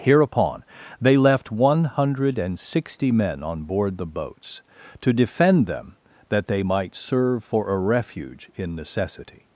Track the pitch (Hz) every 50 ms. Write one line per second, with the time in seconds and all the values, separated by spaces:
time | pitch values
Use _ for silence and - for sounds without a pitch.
0 | - 131 139 151 151 - - - 98 73 - - - _ - - - - - _
1 | 117 131 139 139 131 135 135 127 - - 110 107 127 135 151 165 165 139 - -
2 | 139 139 139 131 135 139 131 113 87 90 90 - - - - 165 160 - - _
3 | 139 131 117 113 104 90 73 69 71 80 85 78 78 76 95 101 101 101 95 90
4 | 90 80 78 85 73 64 - _ - - - - _ _ _ - - - - -
5 | - 131 120 113 123 - - - 170 185 190 170 113 85 78 60 - - - _
6 | _ _ _ _ _ _ 107 104 95 - 104 98 95 95 95 98 95 90 - -
7 | - - 131 127 127 127 127 117 - _ - 110 101 98 98 95 92 101 120 123
8 | 113 - - 90 71 65 64 - - - _ - 95 85 82 80 78 - - 107
9 | 95 82 - - - - - - _ _ _